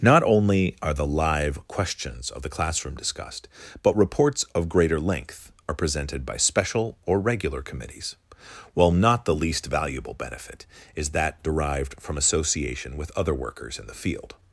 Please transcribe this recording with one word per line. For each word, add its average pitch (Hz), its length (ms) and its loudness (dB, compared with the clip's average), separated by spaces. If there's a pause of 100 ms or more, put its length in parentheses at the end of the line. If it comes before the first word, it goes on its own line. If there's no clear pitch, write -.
Not 143 200 8
only 101 580 4
are 76 140 -2
the 71 100 0
live 76 600 0
questions - 640 -6
of 64 100 -14
the 67 80 -8
classroom 80 460 -4
discussed, - 560 -10 (340)
but 98 140 6
reports 139 480 4 (100)
of 85 140 0
greater 80 320 4
length 80 500 -4 (160)
are 76 80 -4
presented 71 500 -4
by 50 120 -6
special 110 680 0
or 95 140 4
regular 92 440 -2
committees; - 520 -12 (600)
while 87 180 6
not 117 320 4
the 82 100 2
least 80 320 -2
valuable 73 480 -4
benefit - 520 -14 (280)
is 76 140 -4
that 78 340 -2
derived 73 580 -2
from - 160 -8
association 71 800 -2
with 76 200 -8
other 80 180 0
workers 60 420 -8
in 52 100 -14
the - 140 -16
field. - 360 -6 (160)